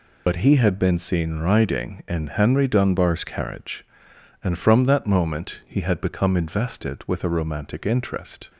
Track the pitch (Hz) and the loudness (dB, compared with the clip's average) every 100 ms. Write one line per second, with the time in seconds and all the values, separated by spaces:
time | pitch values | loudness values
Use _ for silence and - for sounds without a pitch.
0 | _ _ 92 87 117 143 117 98 95 87 | _ _ -2 2 4 6 4 2 2 2
1 | - 87 80 80 82 107 110 65 58 92 | 0 -2 -2 -2 2 2 2 0 -6 -12
2 | - 85 76 - 107 135 135 104 98 92 | -6 -4 -4 0 2 2 2 2 2 2
3 | 90 85 - - 58 50 - - _ _ | 2 0 -4 -6 -6 -8 -12 -14 _ _
4 | _ - - _ 95 87 - 113 127 139 | _ -20 -20 _ -4 0 4 4 4 0
5 | 104 95 82 78 - - _ 104 87 87 | 2 2 2 -2 -6 -12 _ -6 -2 -2
6 | 90 - 95 92 80 101 120 - 67 69 | -4 -2 0 2 0 -2 -4 -4 -8 -8
7 | - 90 85 85 80 76 71 - 101 123 | -4 -2 0 0 -2 -4 -6 -6 -2 -2
8 | - - - - - | -2 -8 -10 -16 -16